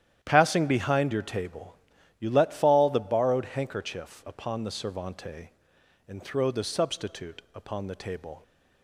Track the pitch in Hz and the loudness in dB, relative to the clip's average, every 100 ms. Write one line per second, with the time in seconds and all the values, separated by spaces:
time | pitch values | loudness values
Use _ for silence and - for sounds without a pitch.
0 | _ _ - 151 165 180 147 127 143 139 | _ _ 6 6 8 2 2 2 2 2
1 | 143 110 98 104 90 80 95 - _ _ | 2 -2 -2 -6 -6 -10 -16 -20 _ _
2 | _ _ 113 131 160 - 151 143 143 127 | _ _ 2 4 4 4 6 6 6 2
3 | 98 113 127 127 120 - 139 107 - 92 | 0 2 4 2 -2 -6 -6 -6 -8 -10
4 | 78 - - - 120 113 107 - 107 92 | -12 -16 -16 -10 -6 -6 -6 -6 -8 -6
5 | 90 87 92 80 85 _ _ _ _ _ | -10 -10 -12 -14 -16 _ _ _ _ _
6 | - 98 - 139 131 120 101 - 160 - | -16 -14 -6 0 0 0 -4 -2 -2 -2
7 | 104 - 85 - _ 101 - 104 98 92 | -8 -10 -14 -14 _ -18 -10 -8 -8 -8
8 | 101 87 82 78 _ _ _ _ | -8 -8 -10 -16 _ _ _ _